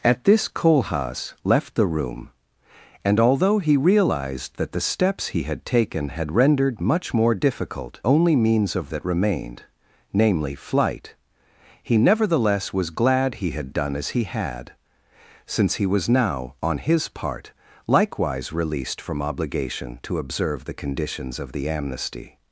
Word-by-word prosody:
At 120 0 +3
this 210 +1 +5
Kohlhaas 75 - +1
left - - +2
the - - +4
room, 75 -9 -4 0.7
and 100 +2 +3
although 135 - +4
he 155 -6 +3
realized 135 - +1
that - - -3
the - - -3
steps 190 +1 0
he 85 - -2
had 75 -1 -6
taken 105 - 0
had 80 +1 -5
rendered 135 - +3
much 145 - 0
more 115 0 +4
difficult 75 -9 -3
only 155 +6 +4
means 110 -5 +2
of - - -4
that - - -7
remained, 90 -9 -2 0.5
namely, 90 -10 +2
flight, - - -2 0.7
he 115 - +2
nevertheless 150 - +3
was 95 -3 -1
glad 130 +7 +1
he 90 -5 -3
had 75 -2 -7
done 70 -1 -2
as 70 - -4
he 120 -2 0
had, 85 - -6 0.7
since - - +1
he 100 - 0
was 95 0 0
now, 85 - +1
on - - 0
his 160 +1 +1
part, - - -7 0.3
likewise - - +1
released 80 -5 -3
from 75 - -6
obligation 65 -4 -4
to - - -3
observe 75 -4 -3
the - - -9
conditions 70 -3 -5
of - - -8
the 70 +1 -4
amnesty. 70 -5 -6
100 Hz, 150 wpm, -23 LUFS, -, 0.7 s, this